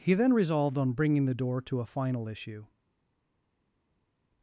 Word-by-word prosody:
He 185 Hz, +2 st, +4 dB
then 245 Hz, +5 st, +4 dB
resolved 150 Hz, -, +1 dB
on 130 Hz, -2 st, 0 dB
bringing 150 Hz, +1 st, +2 dB
the 130 Hz, -1 st, -1 dB
door 125 Hz, +1 st, -3 dB
to 130 Hz, 0 st, -5 dB
a 120 Hz, -, -5 dB
final 125 Hz, 0 st, -4 dB
issue. 105 Hz, 0 st, -12 dB
130 Hz, 150 wpm, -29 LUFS, 125-150 Hz, -, He